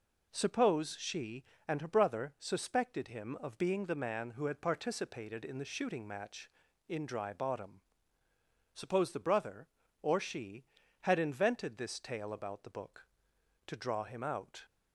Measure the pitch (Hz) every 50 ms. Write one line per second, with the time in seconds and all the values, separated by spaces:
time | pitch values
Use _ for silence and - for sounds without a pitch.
0 | _ _ _ _ _ _ - - - 190 - 220 247 214 170 151 156 147 - -
1 | - - - 170 123 107 113 131 - - - _ _ - 156 - 160 165 - 220
2 | 208 170 117 110 123 147 - _ - - 190 - - - - 254 240 - - 147
3 | 120 - 117 117 104 117 143 - - 139 110 _ 175 180 190 202 202 175 165 147
4 | 135 117 110 113 117 120 113 127 147 143 143 - - 170 160 - - 247 220 -
5 | 190 - - 123 110 107 110 110 - - 135 131 143 - - - 285 247 175 123
6 | 107 104 104 101 101 104 - - - - _ _ _ _ _ _ _ - 180 156
7 | 151 135 123 113 104 101 104 - 135 131 127 110 101 95 127 196 _ _ _ _
8 | _ _ _ _ _ _ _ _ _ _ _ _ _ _ _ - - - 190 190
9 | 180 - - 139 - 165 196 214 - - 98 101 160 _ _ _ _ _ _ _
10 | - - 160 196 202 - - 156 117 98 98 123 - _ _ - _ _ _ _
11 | - 185 185 165 165 151 135 127 190 226 240 - - 151 113 110 123 110 - -
12 | - - 127 107 104 107 107 104 110 98 101 - - 107 - 110 95 - _ -
13 | - _ _ _ _ _ _ _ _ _ _ _ _ - - 110 - 127 113 107
14 | 107 107 127 120 120 151 135 104 95 - - - - _ _ _ _ _